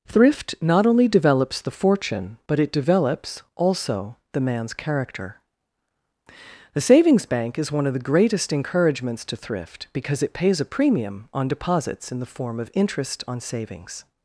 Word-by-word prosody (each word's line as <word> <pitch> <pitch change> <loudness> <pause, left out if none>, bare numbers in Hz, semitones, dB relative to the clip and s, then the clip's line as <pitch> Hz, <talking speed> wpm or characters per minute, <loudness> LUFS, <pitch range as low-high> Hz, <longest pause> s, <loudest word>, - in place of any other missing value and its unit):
Thrift 255 +7 +4
not 170 +6 +4
only 235 +1 +6
develops 150 - +3
the 135 - -6
fortune, 115 - -1
but 150 0 0
it 150 - +2
develops, 170 +5 0
also, 120 - -2 0.2
the 145 - -2
man's 120 -3 -3
character." 145 -5 -6 1.3
The 145 - 0
savings 270 - +7
bank 120 -1 -3
is 155 -2 -3
one 145 -1 0
of 135 - -2
the - - -2
greatest 165 - +2
encouragements 140 -6 -1
to - - -6
thrift, - - -10
because 140 +1 -4
it - - -2
pays 185 -2 +1
a - - -1
premium 115 - -1
on 135 -1 -2
deposits 170 0 -3
in 125 - -6
the 125 - -7
form 120 -2 -8
of 115 - -7
interest 190 -9 -2
on 125 0 -7
savings. 110 -7 -9
145 Hz, 160 wpm, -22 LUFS, 125-185 Hz, 1.3 s, savings